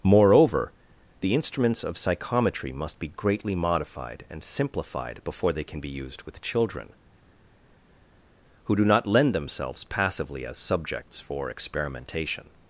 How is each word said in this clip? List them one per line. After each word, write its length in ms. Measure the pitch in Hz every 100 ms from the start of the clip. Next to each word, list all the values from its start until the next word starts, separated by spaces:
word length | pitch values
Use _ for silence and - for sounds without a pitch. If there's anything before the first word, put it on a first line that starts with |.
Moreover, 680 | 95 104 101 113 160 76 57 _ _ - _ _
the 160 | 95
instruments 480 | 123 - - 120 113
of 140 | 82 85
psychometry 760 | - 87 - 120 107 - 67
must 240 | 65 78 -
be 120 | 78
greatly 440 | - 101 104 104
modified 720 | 90 85 82 76 - 60 60 -
and 120 | 78
simplified 800 | - - 139 90 - 69 60 57
before 300 | - - 90
they 100 | 78
can 160 | 76 78
be 100 | 71
used 340 | 67 67 -
with 180 | - -
children, 520 | - 117 110 92 52 - - _ _ _ _ _ _ _ _ _ _ _ _ _ _ _
who 140 | - 104
do 80 | 104
not 220 | 107 101
lend 280 | 110 147 90
themselves 480 | 71 - 65 -
passively 600 | - - 95 - 76 69 62
as 120 | 65
subjects 600 | - 92 76 - - -
for 300 | - 69 67
experimentation. 1000 | - - 71 73 65 65 82 78 - - -